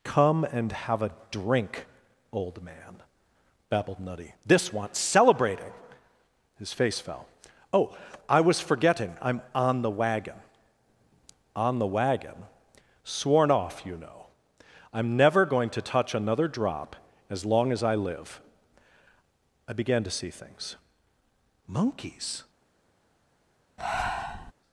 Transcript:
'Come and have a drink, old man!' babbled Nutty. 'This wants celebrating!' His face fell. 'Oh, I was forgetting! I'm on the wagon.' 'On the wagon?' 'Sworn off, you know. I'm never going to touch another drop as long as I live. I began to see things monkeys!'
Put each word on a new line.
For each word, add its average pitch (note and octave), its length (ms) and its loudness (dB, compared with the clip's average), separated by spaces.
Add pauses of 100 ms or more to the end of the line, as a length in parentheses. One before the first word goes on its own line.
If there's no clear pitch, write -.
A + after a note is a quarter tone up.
'Come D3+ 420 4
and A#2 260 -4
have A2+ 300 -4
a G#2 100 -2 (180)
drink, G#2+ 560 -2 (460)
old F#2 320 -6
man!' D#2+ 380 -20 (680)
babbled G2+ 300 -2
Nutty. F2+ 340 -12 (120)
'This - 280 4
wants G#2 260 -6
celebrating!' C3 760 4 (840)
His - 160 -12
face A#2 260 0
fell. - 280 -12 (440)
'Oh, F#3+ 240 2 (320)
I D3 120 6
was E3 200 4
forgetting! B2 640 2
I'm B2 200 -2 (120)
on B2+ 280 2
the A2+ 80 0
wagon.' A2 520 -2 (1120)
'On A#2+ 220 0
the A2 80 2
wagon?' G#2 600 -2 (580)
'Sworn D3 460 2
off, F#2+ 360 0
you F2 120 -10
know. - 300 -18 (680)
I'm A#2 220 0
never D#3 300 6
going B2 240 0
to A2+ 120 -6
touch - 340 -2
another A2+ 340 0
drop F#2+ 480 -4 (340)
as F#2+ 140 -8
long A2+ 280 2
as A2 100 -2
I A2 120 2
live. F2 460 -6 (1300)
I A#2+ 40 -12
began A#2 320 0
to G2+ 60 -6
see F2+ 200 -6
things - 460 -16 (920)
monkeys!' - 760 -4 (2250)